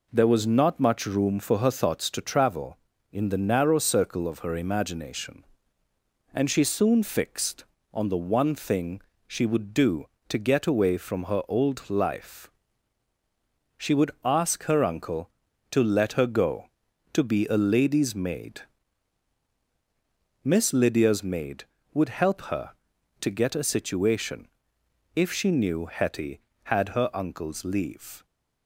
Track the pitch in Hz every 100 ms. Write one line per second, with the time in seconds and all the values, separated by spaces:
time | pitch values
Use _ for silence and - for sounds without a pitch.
0 | _ 113 113 117 110 117 156 - 127 113
1 | 107 101 101 98 - 107 127 - 87 80
2 | - - - 143 131 82 65 - _ _
3 | _ 101 104 95 98 123 147 156 - 110
4 | 92 90 85 76 87 85 90 104 92 82
5 | 69 - - - _ _ _ _ _ _
6 | _ _ _ - 143 - 143 - 214 233
7 | 202 - - - - - - _ _ 110
8 | 104 92 87 113 147 143 - 98 85 92
9 | _ _ _ - 117 113 104 107 131 80
10 | - _ _ 113 104 139 - 123 95 90
11 | - 95 90 101 - 107 139 131 - 101
12 | 90 65 - - - _ _ _ _ _
13 | _ _ _ _ _ _ _ _ - 143
14 | 147 - 123 151 170 - - 151 104 82
15 | - 82 82 _ _ _ _ 139 113 101
16 | 107 - 123 113 85 60 - _ _ _
17 | _ - 123 107 104 107 101 117 135 147
18 | 135 107 90 71 57 - - _ _ _
19 | _ _ _ _ _ _ _ _ _ _
20 | _ _ _ _ 127 196 - 131 120 113
21 | 110 101 95 87 71 69 - _ _ 143
22 | 156 - 185 196 - 71 - _ _ _
23 | _ _ - 101 123 151 143 110 - 95
24 | 104 113 - - - _ _ _ _ _
25 | _ - 180 - 202 160 98 82 82 -
26 | 90 - 73 69 _ _ - 104 95 120
27 | 123 95 90 - 80 78 92 101 80 -
28 | - - _ _ _ _